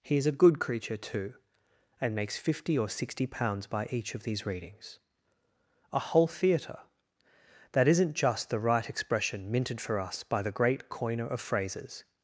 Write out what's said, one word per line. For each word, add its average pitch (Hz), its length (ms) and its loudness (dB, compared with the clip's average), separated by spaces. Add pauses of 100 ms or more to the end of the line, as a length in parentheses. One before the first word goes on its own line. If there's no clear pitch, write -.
He 147 160 0
is 139 80 0
a 151 60 4
good 156 280 6
creature, 113 380 -4
too, 104 380 -8 (640)
and 113 160 -2
makes 104 220 -2
fifty 156 400 -2
or 107 120 0
sixty - 380 -4
pounds 101 400 -4
by 107 240 -4
each 123 240 -6
of 110 80 -10
these 110 220 -4
readings." 92 540 -10 (920)
"A 135 60 0
whole 165 280 4
theatre" - 520 0 (960)
that 127 140 6
isn't 165 260 4
just - 360 0
the 117 100 0
right 117 300 2
expression 104 600 -2
minted 123 280 0
for 107 200 -2
us 95 240 -6
by 107 180 -2
the 101 100 -2
great 123 380 0
coiner 117 380 -4
of 131 140 -4
phrases. - 640 -6 (200)